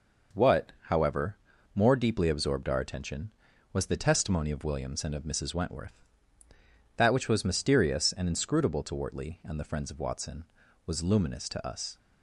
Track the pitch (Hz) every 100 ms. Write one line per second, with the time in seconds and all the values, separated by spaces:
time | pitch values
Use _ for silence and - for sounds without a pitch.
0 | _ _ _ 95 127 82 - - - 82
1 | 76 71 76 - _ _ _ 101 110 135
2 | 120 110 82 73 76 67 69 65 65 67
3 | 65 69 107 _ _ _ _ 98 - 87
4 | 147 156 - 87 76 71 78 69 67 71
5 | 78 73 76 73 - 85 87 73 - -
6 | _ _ _ _ _ - _ _ _ -
7 | 117 127 - 107 95 - - 139 78 67
8 | - - 90 82 - 151 131 76 - 69
9 | 67 69 71 80 - 76 73 76 69 71
10 | 65 64 - 71 - _ _ _ - 80
11 | 85 104 78 62 - - 64 55 - -
12 | _ _